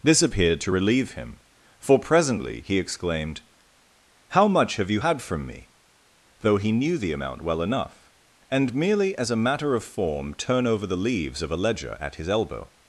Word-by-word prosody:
This 160 +2 +8
appeared 90 - +2
to 95 - -2
relieve 105 +7 +2
him, - - -13 0.4
for 135 -1 +6
presently 155 -5 +1
he 95 -2 0
exclaimed," 80 -4 -4 0.9
How 195 +3 +6
much 180 -9 +3
have 105 -2 -2
you 105 - +2
had 160 -3 0
from 75 - -6
me?" - - -15 0.7
though 105 -2 +4
he 105 +2 -1
knew 145 +10 +1
the 85 - -3
amount 70 -2 -7
well 80 0 -2
enough, - - -4 0.4
and 135 -2 +1
merely 195 +6 +1
as 125 -2 -2
a 120 - 0
matter 140 +5 +1
of 115 - -2
form 75 -1 -4
turn 125 - 0
over 110 -3 0
the 95 - -3
leaves 90 - -2
of - - -5
a - - -2
ledger - - -2
at - - -8
his 80 - -9
elbow. 105 +1 -2
110 Hz, 185 wpm, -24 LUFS, 90-135 Hz, 0.9 s, This